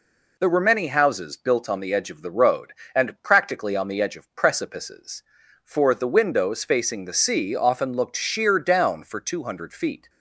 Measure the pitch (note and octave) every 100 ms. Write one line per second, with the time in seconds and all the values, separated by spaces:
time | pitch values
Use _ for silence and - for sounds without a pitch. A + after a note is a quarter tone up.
0 | _ _ _ _ F#3 F3 G3 A3 D#3 C#3+
1 | D3 G2 D#2 - B2+ A#2+ A#2 G2 F#2+ G2
2 | F#2+ D2+ E2+ F#2+ B2 D2+ - - - C3
3 | B2 - - G3+ - A#2 G#2 G2 F#2+ G2
4 | G2+ D#2+ _ - E3 - - - - -
5 | - - _ _ _ _ _ - C#3 B2
6 | B2 F3+ G#3+ A2+ F#2 A2 - C3 - A2
7 | F2+ - - G#3 G2 A#2 A#2+ B2+ C3 B2
8 | A#2+ - - - A3 F#3+ D3 F3+ C3+ E2
9 | D2+ G#2+ - F3 A#2+ F#2 E2+ - D#3+ -
10 | _ _